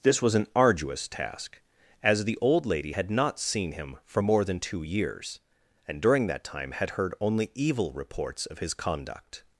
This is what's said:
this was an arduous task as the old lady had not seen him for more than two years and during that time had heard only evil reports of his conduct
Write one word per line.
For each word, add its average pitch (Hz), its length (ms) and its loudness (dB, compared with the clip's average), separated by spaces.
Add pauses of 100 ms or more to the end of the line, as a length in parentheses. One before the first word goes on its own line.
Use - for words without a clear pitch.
this 131 180 6
was 117 120 4
an 107 220 4
arduous 82 520 4
task - 540 -10 (400)
as 107 240 4
the 110 160 0
old 151 240 4
lady 76 280 -2
had 95 200 -4
not 131 280 0
seen 90 340 -2
him 71 320 -10
for - 180 0
more 104 240 4
than 90 140 -2
two 87 240 -6
years 78 580 -4 (480)
and 76 140 -6
during 120 260 4
that 67 160 -4
time 69 280 -8
had - 200 -4
heard 92 300 -2
only 110 320 2
evil 123 400 0
reports 69 520 -6
of - 120 -12
his 82 160 -4
conduct - 720 -6 (160)